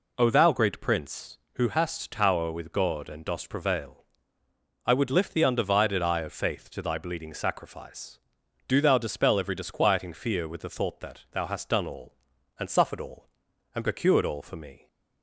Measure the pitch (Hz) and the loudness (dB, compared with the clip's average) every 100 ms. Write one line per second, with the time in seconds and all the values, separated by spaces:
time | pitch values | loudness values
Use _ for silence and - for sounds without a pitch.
0 | _ - 120 131 165 127 107 - - 101 | _ 2 4 6 4 4 0 0 0 0
1 | 71 - - - _ - 120 156 165 - | -2 -14 -14 -20 _ -2 0 2 -2 -4
2 | - - 101 90 82 82 82 101 92 76 | -10 0 2 2 0 -4 -4 0 0 0
3 | 73 78 80 85 - 98 92 87 69 67 | -6 -8 -6 -6 -6 -4 0 -2 -4 -18
4 | _ _ _ _ _ _ _ _ - 131 | _ _ _ _ _ _ _ _ 0 2
5 | 135 143 - 160 143 120 98 101 107 95 | 2 2 0 2 2 2 2 4 4 2
6 | 85 85 80 - 95 73 - - 82 82 | 0 0 -2 -4 -4 -4 -10 -6 -4 -4
7 | 87 87 78 78 98 - 80 - 65 - | -4 -6 -8 -4 -4 -4 -16 -16 -16 -16
8 | - - _ _ _ _ - 131 147 131 | -18 -20 _ _ _ _ 0 2 4 4
9 | 110 - 135 101 95 90 87 - 107 95 | 2 0 2 2 0 -4 -6 2 2 2
10 | 90 80 117 95 82 82 - - 95 - | -2 -6 -2 -2 -2 -6 -8 -4 -4 -4
11 | 76 - _ 95 90 98 - 110 85 69 | -14 -16 _ -6 -4 -6 -2 -2 -2 -8
12 | 64 _ _ _ _ - 95 - 165 - | -14 _ _ _ _ -10 0 2 2 0
13 | 73 - _ _ _ _ _ 120 113 - | -10 -12 _ _ _ _ _ -4 -4 0
14 | 185 147 87 73 - 85 73 67 _ _ | 4 4 2 -4 -8 -12 -12 -16 _ _
15 | _ _ | _ _